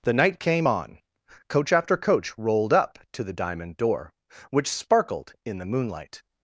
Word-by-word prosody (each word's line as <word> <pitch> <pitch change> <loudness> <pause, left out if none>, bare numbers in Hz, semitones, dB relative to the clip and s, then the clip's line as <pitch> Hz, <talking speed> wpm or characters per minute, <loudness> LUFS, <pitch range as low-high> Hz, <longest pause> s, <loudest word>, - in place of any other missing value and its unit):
The 120 - +2
night 180 +8 +4
came 165 -1 +2
on. - - 0 0.5
Coach 145 +3 +1
after 170 +2 +4
coach - - 0
rolled 110 -1 0
up - - +4
to - - -6
the 95 -1 -9
diamond 85 -1 -6
door, 115 +4 -2 0.4
which 140 +1 +1
sparkled 225 -1 +1
in 110 -5 -7
the 90 - -10
moonlight. 115 -1 -5
120 Hz, 170 wpm, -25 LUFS, 100-165 Hz, 0.5 s, night